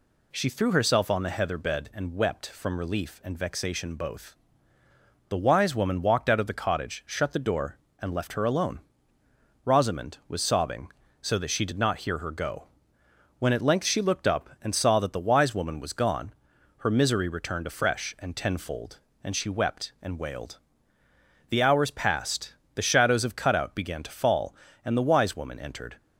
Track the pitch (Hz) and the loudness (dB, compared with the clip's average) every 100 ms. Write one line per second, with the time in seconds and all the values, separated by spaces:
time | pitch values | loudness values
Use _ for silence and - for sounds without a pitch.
0 | _ _ _ - 131 - 226 170 117 113 | _ _ _ -4 -4 0 2 4 4 4
1 | 101 95 92 - 90 87 82 73 76 107 | 4 0 0 -2 -2 -2 -2 -2 -4 -8
2 | 90 87 107 - - - 101 87 85 104 | -8 0 0 0 -16 -6 -4 -4 -2 -4
3 | 82 - 95 85 90 - 92 87 85 82 | -4 -10 -10 -6 -6 -4 -4 -4 -6 -6
4 | 80 - - _ _ _ _ _ _ _ | -8 -8 -18 _ _ _ _ _ _ _
5 | _ _ _ 95 107 170 202 123 95 90 | _ _ _ 0 4 4 2 0 0 2
6 | 95 120 - 107 104 101 - 80 64 - | 2 2 4 2 2 -4 -2 -2 -4 -12
7 | - - 143 151 120 82 71 - _ _ | -10 -4 -2 0 -2 0 -2 -8 _ _
8 | 98 87 - - 110 143 143 - _ _ | -6 -6 -6 -2 0 0 -2 -6 _ _
9 | _ _ _ _ _ _ 123 139 120 80 | _ _ _ _ _ _ 4 4 4 -2
10 | 62 - _ 85 - 98 76 58 - _ | -8 -14 _ -4 2 2 2 -4 -12 _
11 | _ _ - 104 80 - 98 92 110 92 | _ _ -2 -2 -2 -2 -2 0 -2 0
12 | - 80 82 80 78 52 - _ _ _ | -4 -4 -6 -6 -6 -6 -16 _ _ _
13 | _ _ _ _ 123 120 127 180 - 220 | _ _ _ _ 2 2 2 2 2 0
14 | 190 185 104 76 - - 110 - 123 110 | 0 2 2 0 -4 -8 -4 2 4 4
15 | 98 90 92 131 143 107 80 78 73 - | 2 -4 2 4 4 0 -4 -6 -8 -2
16 | 117 69 98 _ _ _ _ _ 113 110 | 0 -2 -6 _ _ _ _ _ 2 4
17 | 139 110 90 82 - 87 78 - 98 - | 4 4 0 -4 -4 -6 -6 -2 0 0
18 | - - 92 85 107 90 - 64 58 - | -6 -10 -10 -4 -2 -2 -4 -8 -10 -18
19 | _ _ - 98 107 98 98 - - _ | _ _ -6 -4 -4 0 -2 -2 -16 _
20 | 95 85 78 64 60 - _ _ _ _ | -8 -6 -6 -8 -12 -16 _ _ _ _
21 | _ _ _ _ _ 117 131 143 143 - | _ _ _ _ _ 2 4 4 2 0
22 | 107 76 - - - _ _ - - 135 | 0 0 -2 -6 -8 _ _ -6 2 6
23 | 120 120 117 - 135 95 67 - 87 80 | 6 4 0 0 2 2 0 -4 -6 -6
24 | 80 - 123 85 53 - - _ - 120 | -8 0 2 2 -2 -12 -20 _ -2 0
25 | 127 160 104 80 67 60 69 - 60 - | 4 4 2 -2 -10 -10 -12 -10 -14 -14
26 | _ | _